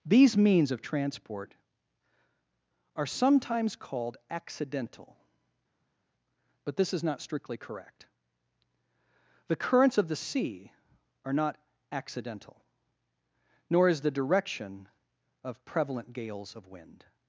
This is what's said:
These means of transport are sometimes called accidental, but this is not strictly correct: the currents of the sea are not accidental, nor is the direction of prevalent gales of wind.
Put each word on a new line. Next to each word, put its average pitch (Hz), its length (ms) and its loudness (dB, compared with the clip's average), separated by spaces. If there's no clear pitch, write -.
These 240 300 8
means 190 360 6
of 123 100 -4
transport 139 720 -6
are 151 100 -2
sometimes 240 720 0
called 120 420 -8
accidental, 135 880 -8
but 143 120 -6
this 190 160 0
is 160 120 -4
not 151 180 -4
strictly - 340 -8
correct: - 520 -14
the 165 100 -2
currents 254 400 4
of 185 120 2
the 156 80 -4
sea 113 560 -6
are 135 80 -4
not 151 240 -2
accidental, 120 720 -10
nor 180 200 4
is 160 120 2
the 147 100 0
direction 131 760 -4
of 123 200 -12
prevalent 131 480 -4
gales 110 440 -10
of 101 100 -18
wind. 87 400 -20